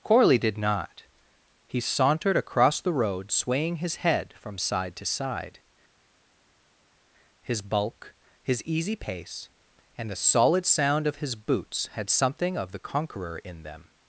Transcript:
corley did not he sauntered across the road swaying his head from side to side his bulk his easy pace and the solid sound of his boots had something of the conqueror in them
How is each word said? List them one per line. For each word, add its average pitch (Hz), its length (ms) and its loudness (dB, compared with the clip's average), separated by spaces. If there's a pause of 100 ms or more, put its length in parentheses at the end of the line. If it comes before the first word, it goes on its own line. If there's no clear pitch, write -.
corley 214 340 8
did 107 200 0
not 104 460 -2 (640)
he 127 120 -4
sauntered 151 560 2
across 127 460 2
the 180 120 -2
road 101 380 -2
swaying 156 460 -2
his 160 200 -6
head 135 420 0
from 101 180 -10
side 92 400 -2
to 98 80 -12
side 120 540 -6 (1800)
his 110 200 -4
bulk 104 520 -4 (280)
his 123 220 -2
easy 165 320 -2
pace - 520 -10 (480)
and 113 140 -6
the 95 60 -6
solid 151 500 4
sound 147 400 2
of 147 100 0
his 127 200 -4
boots 113 560 -2
had 107 180 -6
something 170 480 0
of 95 140 -4
the 92 80 -8
conqueror 95 600 -6
in 82 240 -12
them 78 260 -12 (180)